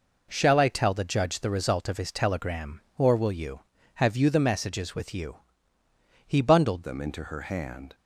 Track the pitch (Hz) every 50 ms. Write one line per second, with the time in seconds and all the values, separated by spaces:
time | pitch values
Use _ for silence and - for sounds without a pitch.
0 | _ _ _ _ _ _ - - - 147 139 147 143 127 - - 127 104 95 104
1 | 95 90 - 110 92 85 - - - 110 101 98 - - 98 87 - - 92 -
2 | 92 - _ - 120 104 95 87 - 90 85 82 78 71 73 - _ _ _ -
3 | 139 127 123 113 113 107 95 85 78 69 67 - _ _ _ _ _ _ _ -
4 | 131 113 104 123 139 147 143 160 143 127 104 - - 101 87 101 90 - - 113
5 | 110 - - 92 82 69 - - _ _ _ _ _ _ _ _ _ _ _ _
6 | _ _ _ _ _ _ - 143 127 117 160 170 156 117 92 90 85 69 64 67
7 | 71 76 71 - 71 - 78 73 73 - 98 90 76 64 62 65 67 65 - _
8 | _